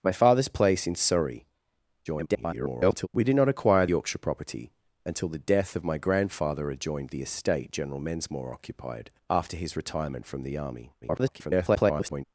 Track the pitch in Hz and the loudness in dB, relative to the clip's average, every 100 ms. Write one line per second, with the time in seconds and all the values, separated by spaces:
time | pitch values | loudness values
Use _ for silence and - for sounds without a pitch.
0 | 95 92 120 127 135 - 101 95 - 87 | 0 6 6 6 2 4 4 4 -2 -2
1 | - 90 71 58 _ _ _ _ _ _ | 2 2 0 -4 _ _ _ _ _ _
2 | - 78 78 - 82 65 67 62 92 - | -8 -6 -2 -2 -2 -4 -6 2 2 2
3 | - 95 117 139 135 135 110 95 90 85 | -4 0 2 4 2 4 4 6 4 2
4 | - - 80 69 76 57 - _ _ _ | -2 -6 -4 -4 -6 -10 -12 _ _ _
5 | - 85 90 80 67 98 95 87 80 78 | -8 -4 -6 -4 2 2 2 -4 -4 -2
6 | 92 95 98 - 76 71 73 69 78 73 | 2 2 0 -2 -2 -2 -4 -4 -4 -6
7 | 67 69 65 - - 78 62 - 71 69 | -6 -8 -8 -4 0 0 -2 -6 -6 -6
8 | 76 82 - 71 64 60 - - 64 60 | -4 -6 -6 -8 -8 -10 -12 -10 -10 -10
9 | 55 _ _ 87 - 85 82 - - 80 | -12 _ _ 0 0 -6 -6 -6 -6 -4
10 | 76 64 - 69 67 71 71 62 62 _ | -4 -6 -8 -10 -6 -6 -6 -10 -14 _
11 | 60 85 131 - 76 90 90 104 104 76 | -6 -2 -2 -2 0 0 4 4 4 2
12 | - 71 69 | -2 -6 -6